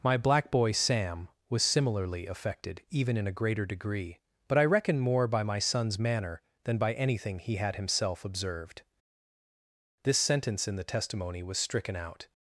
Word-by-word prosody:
My 130 0 +4
black 140 +4 +4
boy 120 -5 +3
Sam 95 -6 +1 0.2
was 115 -2 +1
similarly 100 - +2
affected, - - -7
even 125 -5 0
in 105 -2 -2
a 95 0 -5
greater 110 -2 -1
degree, 95 -3 -6 0.3
but 140 - +3
I 150 - +8
reckon 185 -3 +3
more 125 -1 +3
by 115 -2 +1
my 105 -1 -2
son's 110 -1 +1
manner 110 -7 -2 0.2
than 115 -1 0
by 110 +1 +1
anything 115 -7 -2
he 110 +6 -4
had 100 -1 -2
himself 95 -3 0
observed. 95 -4 -6 1.2
This 135 0 +4
sentence 125 -9 +2
in 105 -2 -4
the 95 - -6
testimony 90 -4 -4
was 95 +1 -5
stricken 95 - -1
out. 85 -1 -10
105 Hz, 170 wpm, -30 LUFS, 95-125 Hz, 1.2 s, I